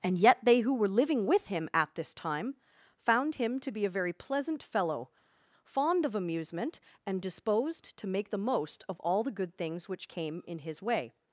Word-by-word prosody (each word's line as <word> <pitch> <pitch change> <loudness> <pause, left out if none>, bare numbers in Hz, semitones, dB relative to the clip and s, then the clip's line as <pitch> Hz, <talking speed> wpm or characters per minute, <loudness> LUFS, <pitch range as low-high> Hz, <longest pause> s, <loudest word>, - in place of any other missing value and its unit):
And 185 0 +2
yet 235 +8 +9
they 240 +1 +8
who 255 +4 +2
were 220 -6 +3
living 245 +3 +3
with 400 +5 +4
him 165 -5 -3
at 155 -1 +3
this 165 -1 -5
time 170 - -4 0.4
found 250 +7 +3
him 245 +1 -1
to 270 0 -5
be 215 -3 -1
a - - +1
very 180 -2 -1
pleasant 280 - -3
fellow, - - -1 0.5
fond 320 +5 +2
of 230 - -2
amusement, 170 - -3 0.3
and 190 -1 -2
disposed 220 - -2
to 210 - -8
make 200 +2 -2
the 210 - -1
most 200 - -2
of 185 - -6
all 185 +6 +2
the 275 - -3
good 190 -3 -5
things 170 +1 -5
which 185 -2 -7
came 165 0 -6
in 170 -1 -8
his 160 +2 -9
way. 235 +3 -1
200 Hz, 200 wpm, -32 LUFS, 175-255 Hz, 0.5 s, yet